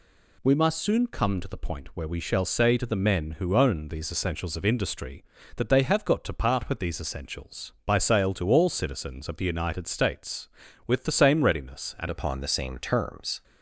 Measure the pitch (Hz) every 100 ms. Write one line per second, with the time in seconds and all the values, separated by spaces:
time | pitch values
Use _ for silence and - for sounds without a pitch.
0 | _ _ _ - 131 143 160 - - 226
1 | 247 - 101 98 - - - 71 65 -
2 | 80 85 - 104 95 - 120 123 120 101
3 | 101 92 78 78 90 101 135 82 76 80
4 | 78 87 95 78 87 80 98 120 95 -
5 | - 69 _ _ - - 113 135 135 208
6 | - 104 - - 113 127 - - 90 -
7 | - - 71 - - - - _ - 104
8 | - 107 95 95 90 135 180 - 76 69
9 | - 64 - 78 90 85 85 80 85 -
10 | 120 - - - - - - - - 127
11 | - - 139 156 120 78 65 67 - -
12 | 73 - 78 67 69 - 65 65 - 123
13 | - - - - _ _